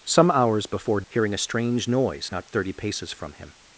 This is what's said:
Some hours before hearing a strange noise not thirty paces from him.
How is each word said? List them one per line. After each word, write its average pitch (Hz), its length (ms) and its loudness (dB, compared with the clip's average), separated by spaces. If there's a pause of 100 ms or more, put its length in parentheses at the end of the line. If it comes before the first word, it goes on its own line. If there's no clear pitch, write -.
Some 170 280 6
hours 113 340 2
before 101 440 -2
hearing 107 240 0
a 95 60 -4
strange 120 480 -2
noise 120 440 0
not 92 200 -8
thirty 95 220 -2
paces 98 400 -8
from 78 200 -12
him. 73 200 -18 (240)